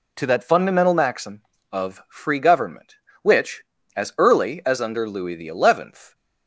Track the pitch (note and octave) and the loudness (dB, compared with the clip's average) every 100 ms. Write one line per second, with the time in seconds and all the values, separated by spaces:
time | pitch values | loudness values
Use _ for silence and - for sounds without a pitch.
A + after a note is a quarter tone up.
0 | _ - B2+ B2 - E3+ F#3+ F3+ F3+ E3+ | _ -8 0 0 2 2 2 2 2 2
1 | C3+ - G#2 G#2 _ _ _ F#2+ F#2+ F#2+ | 0 -4 -16 -18 _ _ _ -8 -8 -10
2 | _ - - C#3+ D#3 D#3+ G2+ D2+ _ _ | _ -12 -6 0 2 2 0 -10 _ _
3 | _ _ G3 D3+ - - _ _ _ G#2 | _ _ 2 2 2 -14 _ _ _ -8
4 | G#2+ - G3+ F#3+ G2 E3+ C3 B2+ A2+ A2+ | -6 2 4 4 0 -4 -4 -4 -4 -4
5 | A2 G2+ F2+ E2+ D#2+ F2 F#3+ A#2+ C2 - | -6 -6 -8 -8 -10 0 2 2 -6 -20
6 | - _ _ _ | -20 _ _ _